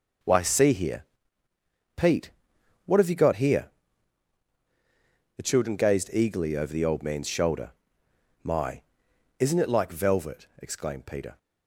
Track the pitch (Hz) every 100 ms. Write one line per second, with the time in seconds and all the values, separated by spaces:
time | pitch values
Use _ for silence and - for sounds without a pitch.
0 | _ _ - 90 90 - 143 98 82 60
1 | _ _ _ _ _ _ _ _ _ -
2 | 175 127 - _ _ _ _ _ - 196
3 | 180 175 143 101 139 107 - _ _ _
4 | _ _ _ _ _ _ _ _ _ _
5 | _ _ _ - - 131 113 101 110 98
6 | - 110 113 95 78 76 76 78 80 78
7 | 73 73 73 - 85 71 57 _ _ _
8 | _ _ _ _ 85 80 67 65 _ _
9 | _ _ _ _ 135 175 147 120 92 80
10 | 98 95 78 - - - - - 80 69
11 | - 71 67 - _ _